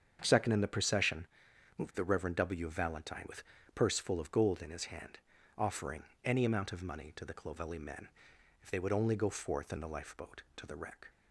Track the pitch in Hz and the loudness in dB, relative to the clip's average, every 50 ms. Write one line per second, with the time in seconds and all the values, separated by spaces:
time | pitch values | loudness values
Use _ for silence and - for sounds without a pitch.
0 | _ _ _ - - - 135 117 - 120 110 104 101 101 - 101 90 - 110 101 | _ _ _ -4 6 6 6 8 8 6 4 4 4 2 0 0 2 2 4 4
1 | 95 - - 80 85 - _ - - - - - - - - - - - - - | 4 2 0 -2 -10 -12 _ -20 -20 -20 -20 -20 -20 -16 -8 -6 -6 -4 -2 -2
2 | 90 90 98 90 92 90 87 - 92 87 95 82 85 80 80 92 87 82 80 78 | 2 4 2 2 2 0 2 2 2 2 0 -4 -4 -4 -2 -2 -2 -2 -2 -6
3 | - - 78 - - - - - - - - - - - _ - 123 98 - - | -8 -8 -10 -10 -10 -12 -12 -14 -16 -18 -20 -20 -20 -16 _ 2 2 2 2 0
4 | - - 95 85 78 - - 113 110 104 90 - 80 76 82 85 - - 85 78 | 0 0 -2 -2 -2 2 4 4 4 4 2 0 -6 -10 -8 -8 -8 -8 -8 -12
5 | - - - - _ _ _ - - - _ - 107 101 - - - 67 80 76 | -12 -14 -16 -18 _ _ _ -20 -20 -18 _ 0 0 0 0 -2 -4 -4 -6 -6
6 | - - - _ - 123 123 131 123 113 113 101 95 - - 87 92 90 73 78 | -10 -16 -20 _ 0 2 2 4 4 4 4 2 0 -2 -6 -6 -6 -6 -6 -8
7 | 69 76 - - - - 82 - - 82 73 - 85 80 85 82 76 73 69 - | -10 -12 -12 -12 -10 -10 -10 -8 -8 -8 -6 -6 -4 -4 -4 -6 -6 -8 -10 -10
8 | - - _ - - - - - - - _ _ - - - 95 87 98 101 104 | -12 -16 _ -20 -20 -20 -20 -20 -20 -20 _ _ -8 -2 -2 0 2 4 4 4
9 | 113 113 113 101 110 98 - - - - 80 71 73 - 92 80 78 80 78 73 | 4 4 4 4 2 0 0 -2 -4 -2 -2 -2 -2 -4 -6 -6 -4 -6 -6 -8
10 | - - - - - - - - - _ _ - - - 76 73 - - - _ | -8 -10 -12 -12 -14 -12 -14 -20 -20 _ _ -16 -12 -10 -8 -8 -8 -10 -10 _
11 | - - _ _ _ _ | -20 -20 _ _ _ _